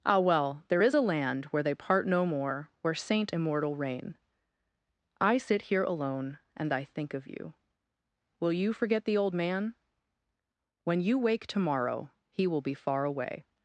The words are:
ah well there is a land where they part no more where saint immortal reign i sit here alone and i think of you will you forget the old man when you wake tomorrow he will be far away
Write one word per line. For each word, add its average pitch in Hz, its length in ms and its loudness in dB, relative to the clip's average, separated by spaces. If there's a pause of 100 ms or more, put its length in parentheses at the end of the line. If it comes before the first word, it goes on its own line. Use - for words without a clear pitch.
ah 202 160 6
well 151 500 2
there 180 140 4
is 262 140 6
a 294 80 6
land 139 440 0
where 147 180 -2
they 143 100 0
part - 320 0
no 180 180 2
more 139 460 -2 (120)
where 160 120 0
saint 214 380 -2
immortal 147 460 0
reign 135 400 -6 (1040)
i 220 160 4
sit 208 260 0
here 190 200 0
alone 139 540 -4 (160)
and 151 200 -2
i 135 100 -2
think 147 300 -8
of 135 120 -8
you - 280 -12 (840)
will 170 140 -2
you 190 220 -2
forget 220 320 0
the 214 100 0
old 202 180 0
man 185 400 -2 (1080)
when 175 160 2
you 220 180 2
wake 226 300 0
tomorrow 135 600 0 (200)
he 190 160 0
will 165 140 0
be 139 140 -4
far 139 320 -2
away 143 400 -6 (180)